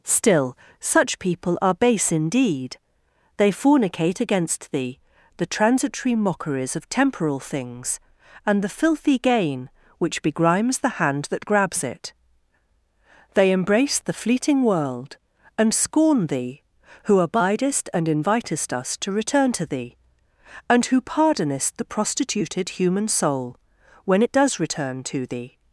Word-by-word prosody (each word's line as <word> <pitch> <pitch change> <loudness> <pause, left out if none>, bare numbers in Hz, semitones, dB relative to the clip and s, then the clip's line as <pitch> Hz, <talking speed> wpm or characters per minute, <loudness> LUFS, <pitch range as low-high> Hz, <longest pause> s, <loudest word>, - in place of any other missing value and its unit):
Still, 150 - +3 0.2
such 320 -6 +2
people 175 -1 -2
are 185 -1 +3
base 225 -2 +3
indeed; 160 - 0 0.6
they 205 -1 +4
fornicate 195 - +2
against 200 -9 -1
thee, 130 -3 -5 0.4
the 175 - -2
transitory 250 +5 +1
mockeries 155 - -2
of 165 - -9
temporal 195 - 0
things 125 -3 -6 0.5
and 205 -1 +2
the 205 - -5
filthy 310 -3 +2
gain 160 - 0 0.3
which 170 -3 -2
begrimes 170 - +2
the 265 -5 -2
hand 140 +1 -1
that - - -6
grabs 200 -4 +1
it; - - -9 1.2
they 195 -2 +6
embrace 205 +9 +2
the 175 - -7
fleeting 255 +4 +1
world 140 - -2 0.4
and 220 0 +3
scorn 305 - +3
thee, 130 -2 -6 0.4
who 200 -3 +4
abidest 220 +8 +1
and 170 -4 -1
invitest 160 - -1
us 125 +1 -4
to 195 - -5
return 255 +6 +1
to 175 -8 -4
thee 125 -5 -8 0.7
and 240 -1 +4
who 260 +1 +3
pardonest 275 - 0
the 235 - -6
prostituted 210 - -2
human 185 +3 -1
soul 140 - 0 0.5
when 190 +3 +3
it 240 - +2
does 275 -8 +2
return 140 -5 -4
to 130 -1 -5
thee. 125 0 -11
190 Hz, 135 wpm, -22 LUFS, 150-240 Hz, 1.2 s, they